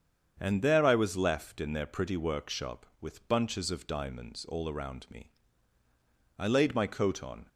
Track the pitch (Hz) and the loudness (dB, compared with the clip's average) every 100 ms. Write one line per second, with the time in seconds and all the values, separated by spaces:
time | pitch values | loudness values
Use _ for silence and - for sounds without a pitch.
0 | _ _ _ - 98 98 131 156 147 120 | _ _ _ -6 0 2 4 6 6 6
1 | 104 92 92 78 - - 76 76 73 - | 4 2 2 2 -6 -6 -4 -2 -4 -4
2 | 95 90 80 73 - - 65 60 - _ | -2 0 0 -2 -4 -6 -6 -10 -18 _
3 | 80 - _ 117 113 - 85 87 - 73 | -12 -12 _ 2 2 -2 -4 -6 -4 -4
4 | 69 60 58 57 - 82 80 73 69 65 | -4 -8 -12 -14 -8 -4 -4 -4 -6 -10
5 | - 58 - _ _ _ _ _ _ _ | -14 -18 -18 _ _ _ _ _ _ _
6 | _ _ _ - 101 131 147 120 101 - | _ _ _ -4 2 4 4 2 -2 0
7 | 101 90 65 57 - | 0 0 -10 -14 -16